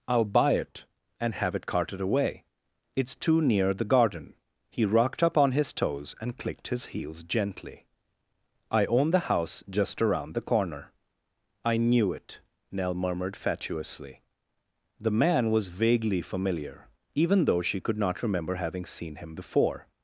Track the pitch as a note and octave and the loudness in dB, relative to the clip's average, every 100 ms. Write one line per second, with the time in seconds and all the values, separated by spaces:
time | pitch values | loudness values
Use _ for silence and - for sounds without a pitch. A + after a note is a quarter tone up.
0 | - B2 G#2+ A#2 C#3+ G2 - - - _ | 2 2 4 4 6 4 0 -12 -20 _
1 | _ _ A#2 G#2 F#2+ F#2 - F#2 E2+ F#2 | _ _ -2 0 0 0 0 0 0 -2
2 | F#2+ C3 C3 E2 _ _ _ _ _ - | 0 0 0 -4 _ _ _ _ _ -4
3 | B2+ - - D#3+ D3+ G#2 F#2+ G2 G#2+ C3 | -4 -2 2 4 4 4 2 0 2 4
4 | A#2 E2 D2 - _ _ _ - G#2 A2 | 4 0 -14 -20 _ _ _ -2 2 4
5 | B2+ - E3+ D#3 C#3 C3 D3 - F2 C#2+ | 2 0 0 4 2 2 -2 -2 -2 -2
6 | D2 - A2+ A#2+ C3 - - B2 - - | -8 -8 -10 -6 -6 -6 -6 -4 -4 -6
7 | D2+ E2 E2+ A#2 G2+ - C#2+ - _ _ | -8 -10 -4 -2 -2 -6 -14 -16 _ _
8 | _ _ _ _ _ _ _ A2 G2+ A#2+ | _ _ _ _ _ _ _ 0 2 2
9 | D3+ F3 - F#2 E2 - - G2 F#2+ - | 2 0 2 0 0 -8 -4 -2 -2 0
10 | A2+ E2+ D2 E2+ - A#2 F#2 D2 - _ | 0 0 -2 -6 0 0 0 -6 -12 _
11 | _ _ _ _ _ _ A#2 A2+ A#2 A#2+ | _ _ _ _ _ _ -2 2 2 4
12 | G2+ D#2 - - _ _ _ G2 F#2 F2+ | 2 -2 -10 -18 _ _ _ -4 -2 -2
13 | F#2 F2+ F#2 - G2+ F2 - D#2+ D2+ - | -2 -2 -4 -4 -4 -4 -4 -6 -4 -8
14 | C#2 C2 _ _ _ _ _ _ _ _ | -10 -16 _ _ _ _ _ _ _ _
15 | G#2+ G#2+ D#3 D#3 A2+ A2 F#2+ F2 A2+ A#2+ | 0 2 4 4 2 2 0 0 2 4
16 | A2 F#2 - F#2+ F#2+ E2+ C#2+ - - _ | 2 -2 -2 -2 -2 -2 -6 -12 -20 _
17 | _ C#3+ E3 G3 B2+ F2 F#2 F#2+ - G#2+ | _ -2 2 4 4 2 0 -4 -2 0
18 | G2 F2+ A#2 F#2 E2 F#2 F2 F2+ F2 - | 0 0 -2 -2 -2 -4 -4 -4 -6 -6
19 | E2 D2+ E2 D#2+ - D3 G2+ C#2 - _ | -8 -8 -10 -12 -2 0 0 -2 -14 _